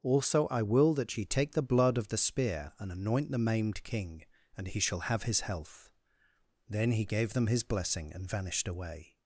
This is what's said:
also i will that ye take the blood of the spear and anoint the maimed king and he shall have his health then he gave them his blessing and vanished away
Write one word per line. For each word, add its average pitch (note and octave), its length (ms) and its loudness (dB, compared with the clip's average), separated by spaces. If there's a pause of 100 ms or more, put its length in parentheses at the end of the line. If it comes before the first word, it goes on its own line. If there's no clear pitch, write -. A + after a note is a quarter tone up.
also C#3 440 2
i A#2+ 160 0
will C3+ 320 6
that - 220 -4
ye G#2+ 80 -4
take C#3 260 0
the D#3 100 0
blood B2+ 360 4
of A2 100 -2
the A2 100 -4
spear G2 640 -2
and G2 120 -6
anoint G#2+ 380 0
the C3 80 -2
maimed A2 460 0
king E2+ 420 -6 (320)
and F#2 100 -8
he G#2 120 -4
shall F2+ 320 -2
have A2+ 120 0
his A2+ 180 0
health - 500 -8 (760)
then A2 260 2
he A2 120 0
gave G#2+ 280 -2
them A#2+ 140 2
his A#2 160 2
blessing F2 500 -2
and F#2 160 -8
vanished F#2+ 380 -2
away E2+ 580 -8